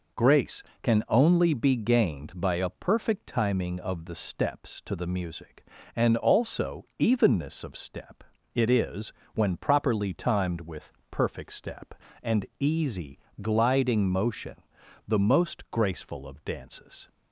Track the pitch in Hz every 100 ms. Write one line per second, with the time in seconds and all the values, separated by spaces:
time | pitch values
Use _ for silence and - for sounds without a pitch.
0 | _ - 120 147 95 - - _ - 110
1 | - 117 156 175 175 131 135 123 107 120
2 | 95 71 76 87 92 87 92 _ - 220
3 | - 202 - - 101 95 87 90 92 90
4 | 82 85 - - 104 - - - - 90
5 | 87 90 87 - - - _ - - -
6 | 117 113 110 190 233 - 71 78 - -
7 | 196 247 202 98 73 - 76 - - -
8 | - - - _ _ - 113 123 76 82
9 | 110 _ _ - 104 85 - 143 143 110
10 | 101 90 127 104 92 85 82 78 - _
11 | _ - 120 - 78 - - - - -
12 | - - - 110 - _ 143 160 151 95
13 | 73 67 _ - 104 110 120 135 123 110
14 | 95 92 113 - - - _ _ - -
15 | - 107 101 143 175 - - 113 101 92
16 | - 69 69 71 - 78 67 - - -
17 | - _ _